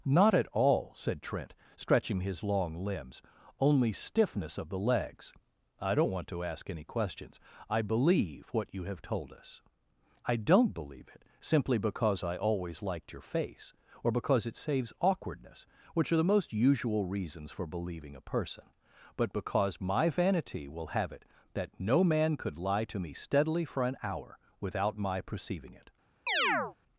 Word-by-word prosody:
"Not 185 +10 +7
at 180 - +4
all," 135 +6 +3
said - - -4
Trent, - - -7 0.2
stretching 95 - +2
his 95 -3 -4
long 100 -5 0
limbs. 85 -7 -6 0.4
"Only 135 -5 +5
stiffness 100 - 0
of 80 - -6
the 95 - -4
legs. 115 +1 -1 0.5
I - - 0
don't - - +4
want 90 -2 -4
to 85 -2 -5
ask 90 - -6
any 80 -4 -8
questions. - - -5 0.3
I 110 +1 +2
believe 110 - +2
what - - -2
you 95 -2 -6
have 100 -2 -7
told - - -4
us. - - -15 0.6
I 120 - +2
don't 190 - +6
believe 70 -5 -11
it - - -25 0.2
simply 135 -6 +3
because 105 -2 +1
I 85 0 -2
always 95 -6 -1
liked 90 -5 -5
your - - -12
face, - - -5 0.3
or 120 - +2
because 120 -1 +2
it 115 - -5
saves 130 -6 -2
awkwardness, 190 +2 -1 0.3
which 165 0 +2
are - - +6
the 160 - +4
most 200 - +3
usual 115 -2 +3
reasons 90 -5 -5
for 90 - -6
believing 85 -3 -8
a 65 - -15
person, - - -4 0.5
but - - 0
because 100 -2 0
my 95 - +2
vanity 175 - 0
will 80 +1 -8
have - - 0
it - - -15 0.3
that - - -3
no 130 - +4
man 155 -2 +3
could 75 - -5
lie 100 +5 0
to 105 -3 -6
me 80 -5 -7
steadily 160 - +1
for 135 -3 -2
an 125 +2 -1
hour 95 -6 -6 0.2
without 100 +2 -1
my 95 -2 -1
perceiving - - -8
it. - - -24
105 Hz, 170 wpm, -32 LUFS, 90-140 Hz, 0.6 s, Not